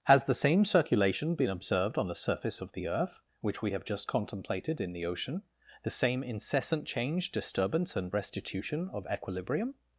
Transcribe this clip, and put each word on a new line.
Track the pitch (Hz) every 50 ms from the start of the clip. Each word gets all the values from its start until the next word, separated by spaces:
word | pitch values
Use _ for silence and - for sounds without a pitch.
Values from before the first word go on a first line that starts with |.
| _
Has | - 139 135 -
the | - 123
same | - - 143 160 196 214
circulation | - - 175 143 - 127 104 98 98 95 - 147 160 170
been | 147 135 98
observed | 95 90 - - 107 92 92 110 143
on | 147 113
the | 90 85
surface | - - - 90 - - 113 - -
of | 92 -
the | - 95 90
earth | 85 87 117 175 185 - - _ _ _ _
which | - 104 98 -
we | - 104
have | 95 92 -
just | - 104 98 -
contemplated | - - 120 104 - - 98 98 - 101 95 - - 160 -
in | 101 90
the | 87 87 85
ocean, | 85 90 - - - 147 202 - _ _ _ _ - - - -
the | -
same | - - 139 123 127 127 139
incessant | 127 117 107 - - - 139 - - 160 151 143
change, | - - 127 120 139 160 180 175 -
disturbance | - 110 - - - - 95 98 131 170 180 - -
and | 101 90 90
restitution | - 104 - - - 104 - - - 95 92 - 151 156 180 185 160
of | 101 87 76
equilibrium? | 101 - - - 92 92 90 - 131 170 226 262 277 _ _ _ _